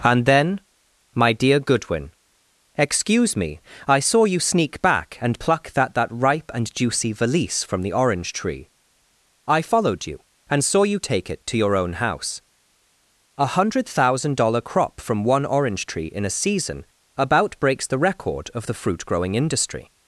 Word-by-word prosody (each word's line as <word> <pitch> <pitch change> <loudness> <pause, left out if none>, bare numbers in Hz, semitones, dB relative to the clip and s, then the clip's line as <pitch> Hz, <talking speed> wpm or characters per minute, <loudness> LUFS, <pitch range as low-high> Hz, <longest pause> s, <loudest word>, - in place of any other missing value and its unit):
And 120 0 +4
then, 145 +9 +4 0.5
my 120 -1 +4
dear 130 +6 +4
Goodwin, 120 - -1 0.7
excuse 215 +10 +3
me, 80 -6 -5 0.3
I 140 0 +6
saw 225 +11 +5
you 185 -4 +1
sneak 165 -2 +1
back - - +1
and 120 -1 -2
pluck 165 -1 -1
that 130 -2 +1
that 115 -1 +1
ripe 135 +7 0
and 115 -3 -4
juicy 115 -2 0
valise 120 +8 0
from 95 -2 -4
the 100 +2 -4
orange 120 -9 0
tree. 65 - -7 0.8
I 155 +2 +4
followed 230 +8 0
you, - - -11 0.3
and 145 0 +2
saw 195 +9 +4
you 205 0 +1
take - - -3
it - - -10
to 120 - -2
your 100 -2 +2
own 90 -2 -1
house. 85 - -4 1.0
A 140 0 +2
hundred 215 - +1
thousand 130 +2 +1
dollar 115 0 +2
crop - - -2
from 105 0 -3
one 135 +3 +3
orange 135 -9 -1
tree 80 -1 -7
in 100 0 -4
a 100 - -2
season 185 - -2 0.3
about 135 +9 +2
breaks 135 -2 +1
the 130 - -2
record 185 +3 -2
of - - -7
the - - -3
fruit - - -5
growing 90 +3 -2
industry. 135 0 -1
130 Hz, 170 wpm, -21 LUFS, 110-160 Hz, 1.0 s, I